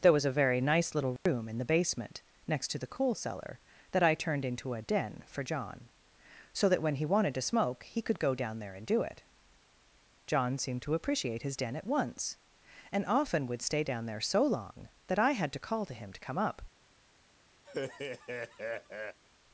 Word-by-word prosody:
There 180 -2 +11
was 145 -1 +4
a 140 - +4
very 130 -2 +4
nice 155 +4 +4
little 135 -4 +1
room 125 -4 0
in 110 +1 -5
the 125 - -2
basement 165 +5 +1 0.2
next - - 0
to - - -2
the - - -6
coal 265 -3 +1
cellar - - -6 0.3
that 185 -1 +4
I 160 -2 +8
turned 155 -4 -1
into 125 0 -3
a 115 - -5
"den" 110 - -1
for - - -5
John, - - -5 0.6
so 200 - +5
that 180 - +4
when 155 -2 +1
he 150 +3 -1
wanted 195 -4 +3
to 130 - -1
smoke 130 - +1
he 230 - -4
could 225 0 -1
go 135 - +4
down 115 -4 -4
there 100 -2 -9
and 105 +4 -12
do - - +4
it. - - -6 1.0
John 130 +1 +2
seemed 125 -2 -2
to 150 +5 0
appreciate 145 - -1
his 140 -2 -3
den 130 -2 -2
at - - -7
once, 290 +3 0 0.6
and 200 -1 +1
often 210 - +3
would 120 -1 -4
stay 150 +2 +2
down 125 -6 -3
there 110 -2 -6
so 195 - +4
long 290 - 0 0.2
that 185 +2 +2
I 260 +6 +6
had 150 - 0
to 140 - -7
call 225 -2 -1
to 130 - -10
him 105 -4 -12
to - - -14
come - - -5
up. - - 0
140 Hz, 195 wpm, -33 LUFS, 125-185 Hz, 1.0 s, There